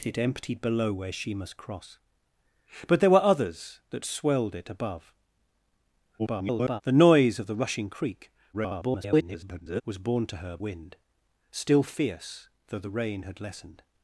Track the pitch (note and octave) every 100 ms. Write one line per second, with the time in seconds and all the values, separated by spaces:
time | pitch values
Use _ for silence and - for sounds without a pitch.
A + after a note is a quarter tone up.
0 | A#2+ A2+ B2 C3+ - A#2+ A#2 A#2 A2 G2
1 | F#2+ - - G2+ F2+ - - F#2+ - -
2 | _ _ _ _ _ _ _ - - E3+
3 | G3 F#3+ G3+ D#3 G2 D#2+ - - _ B2
4 | - - D3 C#3 G#2+ F2 - G#2+ A2+ E2+
5 | _ _ _ _ _ _ _ _ _ _
6 | _ - A2 G#2+ F#2+ A2+ A#2+ A2+ - C3+
7 | E3+ D#3 B2 G#2 G2+ G#2+ B2+ - G#2 -
8 | C#3 F#2 - _ _ G#2 G#2 F#2+ B2 B2
9 | G2+ D3+ A#2+ F2 F#2+ F2+ F2 F#2 - F#2+
10 | G2+ A#2+ A2+ F2+ F2+ E2+ G#2 E2+ D#2+ -
11 | _ _ _ _ _ - - C#3+ C#3 -
12 | C#3 E2 - - - _ _ G#2+ G2 G#2+
13 | A2+ G2+ F#2 F#2 G2+ - F#2+ - _ _